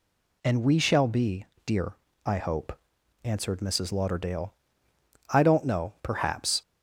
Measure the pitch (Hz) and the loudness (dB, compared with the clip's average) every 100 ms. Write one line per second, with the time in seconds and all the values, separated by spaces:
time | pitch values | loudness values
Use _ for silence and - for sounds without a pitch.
0 | _ _ _ _ 127 120 120 160 - 151 | _ _ _ _ 0 2 2 2 4 4
1 | 127 120 117 92 - _ - 104 - - | 4 2 0 -2 -10 _ -2 -2 -2 -8
2 | _ _ - 98 - 78 - - _ _ | _ _ -4 -4 -2 -4 -6 -16 _ _
3 | _ _ 120 104 - 92 98 - 92 98 | _ _ -6 -4 -4 -4 -4 -4 -2 -2
4 | 95 90 90 90 90 _ _ _ _ _ | -2 -2 -4 -6 -8 _ _ _ _ _
5 | _ _ - 139 156 160 143 95 82 _ | _ _ 2 4 6 4 2 -2 -4 _
6 | - 113 - - - - _ _ | -8 -4 -4 -4 -4 -4 _ _